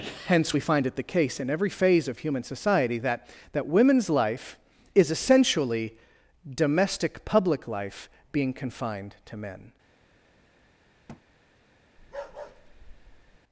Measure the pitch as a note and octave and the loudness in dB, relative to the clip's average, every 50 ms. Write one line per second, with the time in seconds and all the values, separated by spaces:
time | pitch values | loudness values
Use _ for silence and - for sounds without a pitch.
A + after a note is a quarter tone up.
0 | - - - - - - F#3 E3 D#3 - - D3 - - D#3 D3 B2+ C3 - - | -14 -14 -14 -14 -2 2 2 2 2 2 0 -2 0 2 0 2 0 -2 -4 -6
1 | B2 - - F3+ D3+ B2+ - - C3+ B2+ D3 D#3+ G3+ F#3+ - - F#3+ F#3 F3+ E3+ | -10 -2 0 0 0 0 -2 -6 -4 -4 -2 -2 -2 -4 -2 0 2 4 4 4
2 | C#3 C#3 A#2 - - D#3 C#3+ B2+ A#2+ - C#3 - - G#3 G3+ E3+ C3 A#2 A#2+ A2+ | 2 -2 -8 -6 -4 -4 -4 -4 -6 -8 -12 -4 0 2 2 2 2 0 -2 -2
3 | A2+ C3 A#2+ - - - - - - - - D3 A#2+ B2+ D#3 G3 B3 C4+ C#4 B3+ | -2 -2 -4 -4 -6 -20 -20 -20 -20 -6 -6 -6 -4 2 4 6 6 6 6 4
4 | G#3 E3+ D#3 C3+ A2+ G#2+ A#2 B2 - - - _ _ _ _ _ _ _ _ G3+ | 2 2 2 2 2 0 -2 -6 -10 -18 -20 _ _ _ _ _ _ _ _ 4
5 | E3+ C#3 D#3+ - - - B3+ C4 B3+ - - E3+ C#3 A#2+ A#2 A2+ A2+ A2 - - | 4 4 0 -4 4 6 6 6 6 4 2 0 0 0 -2 -2 -4 -6 -8 -16
6 | _ _ _ _ _ _ _ _ _ C#3+ C3 - D#3 C#3+ D3 E3+ G3 F#3 - - | _ _ _ _ _ _ _ _ _ -16 -2 0 0 2 4 2 2 0 -2 -4
7 | - D#3 - - - - - G#3+ F#3+ F3+ D3+ C3+ - B2 A2 G2+ G2+ G2 - - | -4 -6 -6 -10 -8 2 2 2 2 2 -2 -2 -4 -8 -8 -6 -8 -8 -10 -14
8 | - - _ _ _ _ - C#3+ C#3 C3 B2+ - C#3+ B2 - - C3 A#2 G#2+ G2 | -20 -20 _ _ _ _ -2 -2 -2 -2 -4 -6 -10 -10 -8 -6 -6 -6 -6 -8
9 | G2 G2+ - _ _ - - G#2+ G#2+ G2+ F#2 G2+ G2+ A2+ _ _ _ _ _ _ | -10 -14 -16 _ _ -16 -14 -12 -12 -12 -12 -14 -18 -20 _ _ _ _ _ _
10 | _ _ _ _ _ _ _ _ _ _ _ _ _ _ _ _ _ _ _ _ | _ _ _ _ _ _ _ _ _ _ _ _ _ _ _ _ _ _ _ _
11 | _ - - _ _ _ _ _ _ _ _ _ _ _ _ _ _ _ _ - | _ -20 -20 _ _ _ _ _ _ _ _ _ _ _ _ _ _ _ _ -20
12 | - - B4+ C#5+ - - - - - - - - _ - - - - - - - | -20 -14 -14 -14 -12 -12 -14 -16 -18 -18 -20 -20 _ -20 -20 -20 -20 -20 -20 -20
13 | - - - - _ _ _ _ _ _ | -20 -20 -20 -20 _ _ _ _ _ _